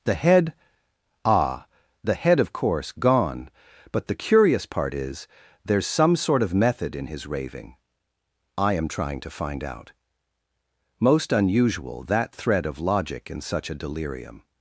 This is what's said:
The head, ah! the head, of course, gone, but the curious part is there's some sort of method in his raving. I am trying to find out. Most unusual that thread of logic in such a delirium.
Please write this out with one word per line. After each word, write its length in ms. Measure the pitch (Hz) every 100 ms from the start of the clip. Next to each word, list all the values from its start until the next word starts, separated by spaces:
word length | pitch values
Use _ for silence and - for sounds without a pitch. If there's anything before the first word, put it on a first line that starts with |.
The 100 | -
head, 380 | 87 165 185 160 - _ _ _ _ _ _
ah! 440 | 113 101 69 65 - _ _ _
the 120 | 110
head, 240 | 95 170 165
of 120 | 107
course, 400 | - 117 80 67
gone, 600 | - 123 131 85 64 64 _ _ - -
but 160 | - -
the 80 |
curious 520 | 101 - 220 208 120
part 280 | - - 69
is 340 | 69 67 67 - - - _
there's 220 | - 101 -
some 280 | - 160
sort 260 | 170 - 135
of 120 | 101
method 420 | 92 117 - 78
in 120 | 71 67
his 200 | 76 71
raving. 480 | 71 65 62 55 - _ _ _ _ _ _ _ -
I 160 | 101
am 140 | 92 80
trying 320 | - 73 69
to 80 | 78
find 340 | - 76 73
out. 280 | 71 58 - _ _ _ _ _ _ _ _ _ _ _
Most 320 | 117 156 -
unusual 680 | 117 98 107 120 80 64 60
that 320 | 67 107 117
thread 320 | - - 98
of 140 | 78 71
logic 520 | 85 101 80 65 -
in 100 | 76
such 280 | - 80 -
a 60 |
delirium. 680 | 73 76 76 76 64 58 55 _ _